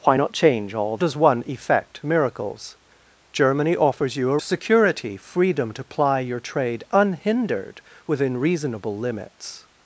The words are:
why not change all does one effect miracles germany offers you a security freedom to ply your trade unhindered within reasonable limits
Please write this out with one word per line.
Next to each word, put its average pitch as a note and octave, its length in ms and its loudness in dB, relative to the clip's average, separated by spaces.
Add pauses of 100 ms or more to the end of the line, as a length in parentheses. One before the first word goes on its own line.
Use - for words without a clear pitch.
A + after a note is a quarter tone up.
why C3+ 140 4
not C#3 160 2
change A2 420 2
all G#2+ 240 -2
does C#3+ 180 -2
one C#3+ 320 4
effect B2+ 560 -2
miracles C3+ 720 -2 (560)
germany C#3+ 440 2
offers C3+ 400 0
you B2+ 140 0
a C#3+ 100 2
security F3 800 0
freedom D3+ 540 0
to C3 120 -10
ply C#3 360 0
your B2 200 -4
trade A#2+ 500 -4
unhindered G3 920 0 (240)
within C3 320 0
reasonable B2+ 580 -2
limits - 680 -10 (180)